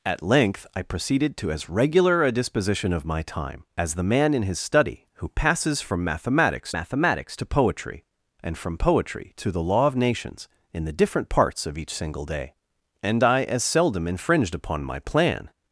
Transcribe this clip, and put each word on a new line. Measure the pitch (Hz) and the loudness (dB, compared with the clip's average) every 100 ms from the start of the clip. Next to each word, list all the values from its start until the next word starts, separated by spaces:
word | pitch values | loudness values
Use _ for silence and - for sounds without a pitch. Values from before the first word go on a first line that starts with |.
At | 98 90 | -4 -4
length | 82 139 104 - - | 2 4 4 0 -8
I | 98 | -8
proceeded | - 90 - 135 147 - | -6 -6 0 0 0 -2
to | 85 | -4
as | 78 - | -4 -4
regular | 90 147 170 180 175 | 0 4 6 6 4
a | 139 | 2
disposition | 117 123 117 95 98 98 | 2 -2 -2 0 0 0
of | 85 | 0
my | 76 80 | 0 -4
time, | 80 - 67 - - - | -4 -6 -8 -10 -10 -4
as | 85 | -2
the | 85 92 | -2 2
man | 127 151 | 2 4
in | 143 | 2
his | 98 87 | 0 -4
study, | - 147 117 57 _ | 2 2 2 -4 _
who | - 80 | -12 -6
passes | - 156 165 160 143 | 0 0 2 -2 -4
from | - 90 | -2 -2
mathematics | 87 78 - 143 135 65 - | -2 -4 0 2 2 0 -6
mathematics | 85 90 131 170 82 - - | -8 -4 -2 0 -2 -6 -10
to | |
poetry, | - 147 113 - - - _ _ _ _ | -2 2 2 0 -10 -12 _ _ _ _
and | - 80 | -8 -6
from | - 82 | -6 0
poetry | 170 151 - - - - | 2 2 0 -10 -14 -6
to | 107 | -4
the | 85 | -2
law | 82 104 143 | 2 4 2
of | 127 | 2
nations, | 123 113 - - - _ _ | 0 0 -6 -14 -20 _ _
in | 82 | -6
the | 80 | -6
different | 76 202 170 - | 2 2 2 0
parts | - 117 - 80 | 2 2 0 -8
of | 76 | -6
each | 78 | -8
single | - 80 73 | -6 -6 -6
day; | 73 76 65 _ _ _ _ _ | -6 -6 -8 _ _ _ _ _
and | 98 113 | 0 4
I | 120 131 | 4 4
as | - 123 | 0 -2
seldom | - 160 175 92 82 | 0 2 2 0 -2
infringed | 90 - 165 95 | -2 2 2 2
upon | 87 - 78 | -2 -4 -4
my | 67 67 | -4 -8
plan. | - 151 165 73 50 _ _ | -2 2 2 0 -10 _ _